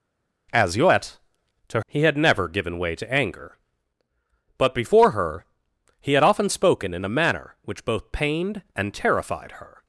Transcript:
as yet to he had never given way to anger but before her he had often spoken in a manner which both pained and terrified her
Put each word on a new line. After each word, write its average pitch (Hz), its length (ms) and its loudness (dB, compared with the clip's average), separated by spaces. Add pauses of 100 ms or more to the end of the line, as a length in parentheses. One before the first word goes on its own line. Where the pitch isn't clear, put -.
(520)
as 98 240 2
yet 131 420 2 (500)
to 117 180 -4
he 147 160 -4
had 147 160 2
never 120 300 2
given 85 320 -4
way 85 160 -4
to 113 180 -8
anger 90 440 -6 (1000)
but 131 160 0
before 208 380 4
her 87 340 -4 (560)
he 139 120 -2
had 139 100 6
often 202 260 4
spoken 123 420 2
in 92 140 -6
a 95 40 -4
manner 127 460 -2 (100)
which - 200 -10
both - 260 -4
pained 170 520 -4 (120)
and 196 200 -4
terrified 87 640 -4
her - 180 -20 (100)